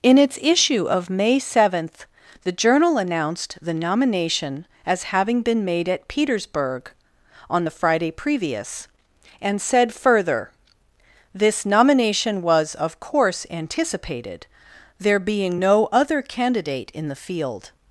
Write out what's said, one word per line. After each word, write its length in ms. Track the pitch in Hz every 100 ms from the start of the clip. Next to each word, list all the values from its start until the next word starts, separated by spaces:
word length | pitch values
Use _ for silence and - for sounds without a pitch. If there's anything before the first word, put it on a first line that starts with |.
In 140 | 254 262
its 220 | 277 -
issue 460 | 294 349 - 240 165
of 220 | 185 180
May 260 | 190 214 269
seventh, 680 | - 240 208 180 165 - - _ - -
"The 80 | 185
Journal" 460 | 180 226 277 339 277
announced 600 | 180 165 151 170 - -
the 120 | 165
nomination 920 | 160 170 208 262 190 165 - 147 139 175 _
as 300 | - 180 -
having 300 | 190 196 240
been 200 | 233 226
made 240 | 190 170 175
at 200 | 185 -
Petersburg, 840 | - 294 220 - 156 135 127 - _ _ _ _ - -
on 140 | 175
the 60 | 165
Friday 400 | - 165 160 165
previous, 760 | 160 294 285 165 107 107 - - _ _ _ _ _
and 180 | 196 202
said 340 | - 247 240
further, 580 | - 262 226 170 120 - _ _ _ _ _ _ _ _
"This 320 | 190 214 214 202
nomination 760 | 202 262 277 220 202 233 202
was, 340 | 170 160 156 -
of 260 | 160 -
course, 440 | - 294 208 - -
anticipated, 960 | 165 160 - 330 180 - 127 110 87 - _ - - - _
there 220 | 202 202
being 420 | 185 208 190 175
no 280 | 190 208 220
other 340 | 240 285 302
candidate 720 | - - 247 233 151 131 101
in 160 | - 156
the 60 |
field. 560 | 135 - 180 139 104 - _ _